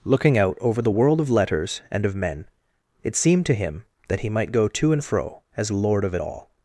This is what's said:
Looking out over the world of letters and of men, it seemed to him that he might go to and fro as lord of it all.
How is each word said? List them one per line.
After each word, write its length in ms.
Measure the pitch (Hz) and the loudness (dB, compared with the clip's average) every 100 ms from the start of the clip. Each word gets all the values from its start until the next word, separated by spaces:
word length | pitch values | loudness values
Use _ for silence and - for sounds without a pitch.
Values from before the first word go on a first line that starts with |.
Looking 320 | - 131 151 | 2 2 4
out 220 | 120 95 - | 4 2 0
over 220 | 117 113 | -2 0
the 80 | 117 | 0
world 320 | 101 135 160 | 2 2 2
of 100 | 147 | 2
letters 520 | 113 92 82 87 - - | 0 2 -2 -4 -10 -8
and 140 | 98 | -4
of 100 | 101 | -2
men, 300 | 98 92 73 85 _ _ _ _ _ | -2 -6 -6 -14 _ _ _ _ _
it 140 | - - | -6 0
seemed 280 | 165 180 165 | 2 2 2
to 60 | |
him 300 | 110 87 78 - _ - | 0 -2 -8 -16 _ -6
that 140 | 98 | -4
he 80 | 107 | -2
might 240 | 110 104 | -2 0
go 160 | 117 107 | 0 0
to 240 | - 151 | 2 0
and 100 | 151 | 0
fro 400 | - 101 65 - _ - | 0 -2 -4 -12 _ -8
as 140 | 104 | -2
lord 340 | 101 104 101 | 0 2 2
of 80 | 98 | 0
it 100 | 90 | -2
all. 300 | 78 - - _ | -6 -10 -16 _